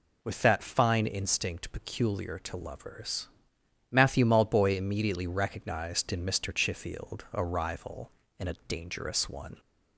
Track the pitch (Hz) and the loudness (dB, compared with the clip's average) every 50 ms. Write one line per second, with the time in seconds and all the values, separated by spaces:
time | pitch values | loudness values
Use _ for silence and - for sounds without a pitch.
0 | _ _ _ _ _ 117 104 - - 120 104 - - - - - 123 117 113 113 | _ _ _ _ _ -8 -6 4 6 6 6 6 0 -2 2 4 4 6 6 4
1 | 110 110 - 98 98 - - - - 95 85 85 - - - 110 _ - - - | 2 0 -2 -4 -2 -2 -2 0 -2 -4 -6 -6 -10 -10 -10 -10 _ -10 -2 0
2 | 120 110 101 98 95 90 82 - _ - - 90 82 78 69 - - - - - | 0 0 0 -2 -4 -6 -8 -8 _ -10 -10 -8 -8 -10 -12 -10 -14 -14 -14 -10
3 | - - - - - - _ _ _ _ _ _ _ _ _ _ _ _ 123 131 | -8 -6 -6 -8 -8 -12 _ _ _ _ _ _ _ _ _ _ _ _ 6 6
4 | 135 131 - 131 123 113 113 110 110 104 117 107 98 98 98 95 95 98 104 104 | 6 6 6 4 6 8 8 6 6 6 4 4 6 4 4 2 0 -2 0 0
5 | 107 107 92 87 92 87 87 95 98 98 - 104 - 104 85 82 82 82 90 - | 0 0 0 -2 -4 -4 -2 -2 -2 -2 -4 -8 -8 -6 -6 -6 -6 -4 -4 -4
6 | - - 101 87 87 95 - - - - - - - - 90 - - 87 82 - | -2 -2 -4 -4 -2 -2 -2 -2 -4 -4 -2 -2 -2 -2 -2 -6 -8 -10 -8 -8
7 | - - - - - - - 90 90 87 87 87 82 82 85 - - - - - | -10 -10 -10 -12 -10 -8 -4 -4 -2 -2 0 -2 -2 -2 -4 -6 -10 -12 -12 -12
8 | - - _ _ _ _ _ _ 101 90 82 _ _ - - 82 85 90 - - | -14 -14 _ _ _ _ _ _ -6 -6 -6 _ _ -6 -6 -6 -4 -8 -8 -6
9 | - - - - - - - 71 69 - - - _ _ _ _ _ _ _ | -6 -4 -4 -4 -4 -4 -6 -10 -10 -12 -14 -16 _ _ _ _ _ _ _